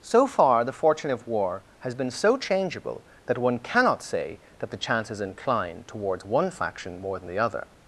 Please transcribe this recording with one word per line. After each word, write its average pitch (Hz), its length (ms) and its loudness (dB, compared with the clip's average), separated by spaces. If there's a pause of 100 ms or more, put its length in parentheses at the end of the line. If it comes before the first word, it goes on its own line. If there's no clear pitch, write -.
So 254 240 6
far 131 360 6
the 127 80 -2
fortune 156 380 2
of 120 180 -2
war 98 360 -2 (160)
has 127 160 -6
been 127 160 -4
so 226 260 4
changeable 190 680 -4 (200)
that 123 120 0
one 123 220 2
cannot 226 440 2
say 82 360 -6 (200)
that 113 100 -6
the 110 80 -10
chances 110 440 -2
incline 95 680 -4
towards 98 380 -4
one 147 260 0
faction 87 480 -8
more 95 200 -6
than 90 100 -12
the 87 120 -6
other. 107 300 -2 (200)